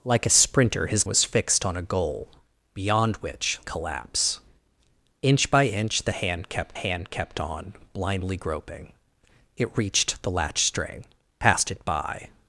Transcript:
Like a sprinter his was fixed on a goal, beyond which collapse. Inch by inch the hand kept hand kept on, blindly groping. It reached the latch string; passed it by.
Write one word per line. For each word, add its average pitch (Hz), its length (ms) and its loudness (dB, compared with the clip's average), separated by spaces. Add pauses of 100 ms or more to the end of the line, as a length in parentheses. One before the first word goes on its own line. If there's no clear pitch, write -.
Like 120 220 2
a 113 40 2
sprinter - 580 4
his 107 200 2
was 98 160 2
fixed - 420 0
on 90 120 0
a 90 60 -4
goal, 85 460 -2 (440)
beyond 104 440 2
which - 460 -6
collapse. - 760 -4 (840)
Inch 135 280 4
by 139 160 6
inch 107 380 -2
the 107 80 0
hand 87 360 -4
kept - 300 -6
hand 90 360 -4
kept - 300 -6
on, 80 360 -6 (180)
blindly 95 440 -2
groping. 80 560 -6 (640)
It - 200 -2
reached - 460 -2
the - 80 -2
latch 82 340 -2
string; - 400 -4 (340)
passed - 320 4
it - 140 -10
by. - 440 -4 (200)